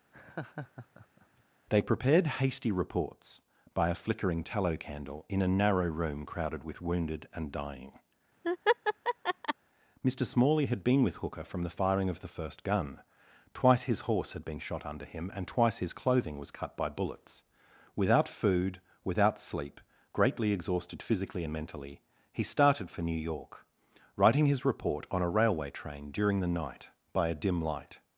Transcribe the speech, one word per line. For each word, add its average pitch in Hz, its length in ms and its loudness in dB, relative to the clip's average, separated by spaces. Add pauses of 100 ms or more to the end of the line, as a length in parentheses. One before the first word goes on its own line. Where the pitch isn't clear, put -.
(1700)
They 107 140 4
prepared 143 560 4
hasty 135 320 0
reports, - 720 -2 (340)
by 85 140 4
a 87 60 0
flickering 87 480 -2
tallow 92 320 0
candle, 73 540 -10
in 98 140 2
a 92 40 4
narrow 95 380 4
room 78 400 -2
crowded 78 380 -6
with 78 180 -10
wounded 85 500 -2
and 78 200 -6
dying. 69 480 -8 (2000)
Mister 127 220 0
Smalley 143 420 2
had 104 160 -2
been 127 220 4
with 87 120 0
Hooker 80 280 -6
from 90 180 -6
the 85 80 -2
firing 95 380 2
of 87 100 -4
the - 80 -12
first - 380 -8
gun. 80 360 -2 (540)
Twice 127 300 6
his 117 160 0
horse 104 320 -2
had 82 120 -10
been 78 140 -6
shot - 260 -8
under 76 200 -8
him, 85 300 -8
and 95 120 -4
twice 120 320 0
his 90 140 -2
clothing 117 440 0
was 71 140 -10
cut - 260 -8
by 78 120 -2
bullets. - 560 -8 (500)
Without 107 320 4
food, 92 540 0 (240)
without 101 340 2
sleep, - 420 -8 (320)
greatly 107 380 2
exhausted 90 500 -2
physically 92 440 -2
and 78 100 -2
mentally, 73 480 -8 (320)
he 110 120 -4
started 139 460 2
for - 120 -8
New 82 160 0
York, 80 480 -6 (500)
writing 117 300 6
his 139 180 0
report 80 480 0
on 92 100 2
a 87 60 2
railway 87 420 2
train 73 400 -10
during 101 300 2
the 90 80 0
night, 82 400 -4 (240)
by 87 160 2
a 82 60 0
dim 90 260 0
light. 78 400 -6 (180)